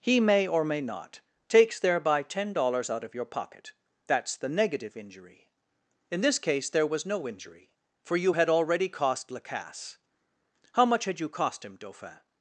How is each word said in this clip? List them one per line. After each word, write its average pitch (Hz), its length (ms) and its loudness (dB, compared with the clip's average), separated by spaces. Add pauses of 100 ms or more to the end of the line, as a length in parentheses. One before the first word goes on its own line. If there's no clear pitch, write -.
He 247 180 4
may 202 280 4
or 165 180 2
may 151 160 -2
not 104 400 -10 (260)
takes 226 320 6
thereby 156 440 2
ten 202 300 -6
dollars 127 360 0
out 113 140 -4
of 113 100 -14
your 120 120 -6
pocket: - 460 -10 (360)
that's 131 280 0
the 131 140 -6
negative 151 480 -2
injury. 95 500 -18 (640)
In 175 120 -2
this 277 180 2
case 139 300 -2
there 156 180 2
was 151 180 -4
no 185 220 -4
injury, 92 420 -14 (320)
for - 160 -2
you 180 160 4
had 165 160 4
already 165 400 2
cost 131 420 -2
Lacasse 110 680 -12 (800)
how 247 80 6
much 240 200 0
had 185 140 -4
you 160 80 -4
cost 151 380 -4
him, 98 100 -14
Dauphin?" 95 440 -16 (220)